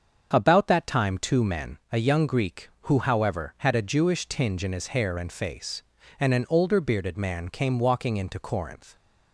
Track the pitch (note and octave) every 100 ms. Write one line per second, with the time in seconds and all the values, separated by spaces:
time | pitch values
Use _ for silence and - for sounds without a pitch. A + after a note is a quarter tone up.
0 | _ _ _ C3+ B2+ F3+ - F3 - B2+
1 | G2+ F#2 - C3 G#2+ E2 B1+ - _ A#2
2 | A#2 D3+ D3+ B2+ F#2+ - - _ - C#3
3 | C3+ A#2 G#2+ E2+ D2+ _ C#3+ A#2+ G2 C#3+
4 | F3 F3 - - A#2+ F2+ G2 F#2 - C3
5 | G2+ F2 F2 - F#2+ - - - _ _
6 | - - C3+ B2 B2 E3 F3+ G3+ C#3 G#2+
7 | F2+ F2 F#2+ F2 F2 - C3+ B2+ A#2+ B2
8 | B2+ G#2 F#2 - - G#2+ D#2 - - -
9 | _ _ _